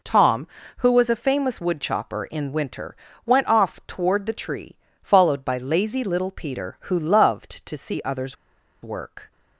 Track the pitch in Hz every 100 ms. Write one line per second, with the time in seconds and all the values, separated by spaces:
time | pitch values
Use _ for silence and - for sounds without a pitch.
0 | - 214 151 113 - - - - 247 247
1 | 233 233 277 285 269 - 175 156 - 104
2 | 113 - 101 151 143 147 139 - 80 -
3 | - - - 262 269 226 196 - - -
4 | 175 202 196 - - 131 78 - _ _
5 | - 196 175 139 131 127 127 165 214 254
6 | 226 175 185 - 151 113 95 - - 175
7 | 156 208 160 104 - - - 151 - 190
8 | - 131 131 - _ _ _ _ 110 101
9 | 67 - - _ _